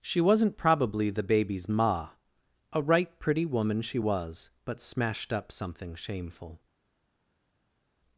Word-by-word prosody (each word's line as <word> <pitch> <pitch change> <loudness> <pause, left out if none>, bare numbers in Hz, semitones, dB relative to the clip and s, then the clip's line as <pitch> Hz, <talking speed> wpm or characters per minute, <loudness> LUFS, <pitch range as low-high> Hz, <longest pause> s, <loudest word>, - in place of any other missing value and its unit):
She 175 - -1
wasn't 210 +4 +5
probably 120 -10 +3
the 105 +1 -3
baby's 100 -3 +1
Ma; 105 -7 +2 0.6
a 155 - +2
right 170 +3 +3
pretty 160 +2 +1
woman 110 -7 0
she 115 +2 -3
was 95 -7 -2
but - - -7
smashed 115 -2 -2
up 105 -3 -4
something 90 -3 -8
shameful. 85 -3 -10
110 Hz, 125 wpm, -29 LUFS, 95-150 Hz, 0.6 s, wasn't